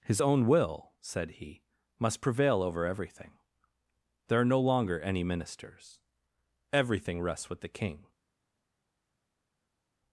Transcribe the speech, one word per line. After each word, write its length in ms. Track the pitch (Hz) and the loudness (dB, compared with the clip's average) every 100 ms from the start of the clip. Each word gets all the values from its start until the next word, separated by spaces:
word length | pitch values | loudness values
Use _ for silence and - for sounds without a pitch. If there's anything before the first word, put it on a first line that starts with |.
"His 180 | - 104 | 0 2
own 260 | 139 139 117 | 4 4 6
will," 480 | 165 87 76 - _ | 4 2 -4 -14 _
said 300 | - 95 80 | -10 -8 -8
he, 320 | - 73 - _ _ _ _ | -10 -16 -18 _ _ _ _
"must 240 | 113 - | -4 -2
prevail 400 | 135 120 143 104 | -4 0 2 2
over 240 | 90 85 85 | 0 -2 -2
everything. 520 | 95 87 - - _ _ _ _ _ _ _ _ _ _ | -4 -8 -12 -20 _ _ _ _ _ _ _ _ _ _
There 120 | 117 | 2
are 160 | 123 131 | 4 2
no 40 | |
longer 400 | 131 127 101 85 | 4 2 2 -2
any 240 | 90 92 | -2 -2
ministers. 760 | 87 87 82 - - - - - _ _ _ _ _ _ _ | 0 -4 -6 -14 -18 -20 -20 -20 _ _ _ _ _ _ _
Everything 480 | 143 123 101 - 87 | -2 0 -2 -2 -4
rests 300 | 87 80 - | -4 -6 -10
with 100 | - | -12
the 80 | - | -12
king." 380 | - 104 73 - _ _ _ _ _ _ _ _ _ _ _ _ _ _ _ _ _ _ _ _ | -8 -8 -8 -20 _ _ _ _ _ _ _ _ _ _ _ _ _ _ _ _ _ _ _ _